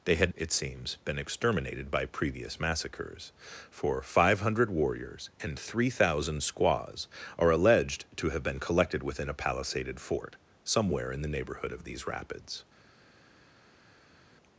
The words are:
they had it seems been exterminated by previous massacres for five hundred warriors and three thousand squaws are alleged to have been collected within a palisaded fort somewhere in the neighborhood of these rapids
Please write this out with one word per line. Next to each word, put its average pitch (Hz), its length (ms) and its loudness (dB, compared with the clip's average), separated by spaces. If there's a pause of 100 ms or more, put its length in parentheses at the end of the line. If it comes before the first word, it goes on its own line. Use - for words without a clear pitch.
they 87 100 4
had 87 180 2
it 78 200 -4
seems 64 500 -6
been 73 140 -4
exterminated 69 720 -2
by 69 140 0
previous 64 560 -4
massacres - 720 -4 (380)
for 65 320 -2
five 95 380 6
hundred 110 300 2
warriors 67 600 -2 (100)
and 73 180 -6
three 120 320 0
thousand 78 540 2
squaws - 640 0 (280)
are 85 140 6
alleged 82 540 6 (120)
to 78 140 0
have 78 120 -4
been 67 180 -4
collected 85 420 2
within 69 260 -4
a 71 60 -4
palisaded 65 640 -2
fort - 380 -4 (260)
somewhere 71 480 2
in 71 120 -4
the 76 60 -2
neighborhood 64 440 -4
of 62 100 -12
these 60 240 -10
rapids - 580 -8 (1900)